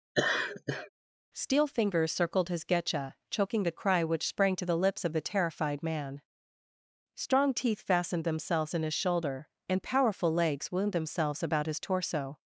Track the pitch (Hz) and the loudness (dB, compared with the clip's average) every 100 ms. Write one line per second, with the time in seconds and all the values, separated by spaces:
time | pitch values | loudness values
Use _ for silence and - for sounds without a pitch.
0 | _ - - - - - - 139 - _ | _ -2 0 0 -4 -6 -6 -6 -10 _
1 | _ _ _ - - 277 302 - 208 170 | _ _ _ -12 0 2 2 2 2 2
2 | 160 - 170 190 175 170 - 175 - 156 | 0 0 0 2 0 -4 0 0 0 -4
3 | 135 - _ - 196 220 180 - 202 180 | -4 -10 _ -2 0 2 0 0 0 2
4 | 165 160 - - 196 185 175 170 190 - | 2 0 -2 2 2 2 0 2 2 0
5 | 160 165 - 202 170 - 151 143 160 156 | -2 -2 -2 -2 -2 0 -2 -2 -2 -4
6 | 139 139 _ _ _ _ _ _ _ _ | -6 -10 _ _ _ _ _ _ _ _
7 | _ - - 262 277 254 240 208 - 175 | _ -14 2 4 4 2 0 0 2 0
8 | 175 170 165 160 - 165 156 165 156 - | 2 -2 0 -2 0 -2 0 -2 -2 -2
9 | 185 175 160 135 151 _ - 185 - 269 | 0 0 0 -4 -10 _ -4 -4 0 2
10 | 247 - 170 160 170 143 - 180 208 180 | 2 2 0 2 0 0 -2 -2 0 0
11 | 160 - 151 147 156 156 151 151 - 185 | -2 -2 -2 -2 -2 0 0 -4 -2 -2
12 | - 151 135 147 _ | -2 -4 -4 -10 _